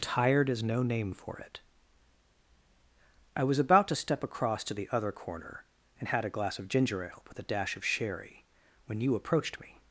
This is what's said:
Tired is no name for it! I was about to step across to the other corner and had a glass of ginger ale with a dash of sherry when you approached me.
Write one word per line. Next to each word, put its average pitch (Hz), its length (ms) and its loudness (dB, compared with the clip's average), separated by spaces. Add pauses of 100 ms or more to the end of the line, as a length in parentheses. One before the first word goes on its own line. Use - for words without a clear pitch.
Tired 135 480 4
is 113 140 0
no 117 200 2
name 113 300 0
for - 240 -10
it! - 240 -14 (1700)
I 143 80 0
was 135 160 2
about 180 280 8
to 151 80 0
step - 280 -2
across 110 420 -2
to - 80 -6
the 101 180 -6
other 107 200 2
corner - 540 -12 (340)
and 123 100 -6
had 113 160 0
a 104 40 -2
glass 101 300 -4
of 95 80 -10
ginger 107 380 2
ale - 240 -14
with - 100 -14
a 107 40 -14
dash 101 340 -2
of 98 80 -10
sherry - 600 -4 (420)
when 110 120 -4
you 123 160 2
approached - 460 0
me. - 160 -20 (140)